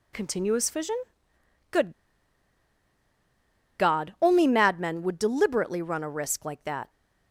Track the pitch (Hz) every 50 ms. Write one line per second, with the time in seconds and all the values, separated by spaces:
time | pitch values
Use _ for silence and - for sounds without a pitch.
0 | _ _ - - 196 - - 185 185 202 220 240 240 - - 311 320 320 440 494
1 | 508 _ _ _ _ _ _ _ _ _ _ _ _ _ - 349 247 175 - _
2 | _ _ _ _ _ _ _ _ _ _ _ _ _ _ _ _ _ _ _ _
3 | _ _ _ _ _ _ _ _ _ _ _ _ _ _ _ - 190 170 156 156
4 | 156 - - _ 330 349 359 359 330 277 240 220 208 196 180 170 175 165 165 170
5 | 170 185 175 165 214 220 240 285 302 311 254 220 185 - 175 175 170 165 170 156
6 | 156 151 147 156 147 143 - - - 156 147 _ _ 151 147 135 - _ _ _
7 | _ _ _ _ _ _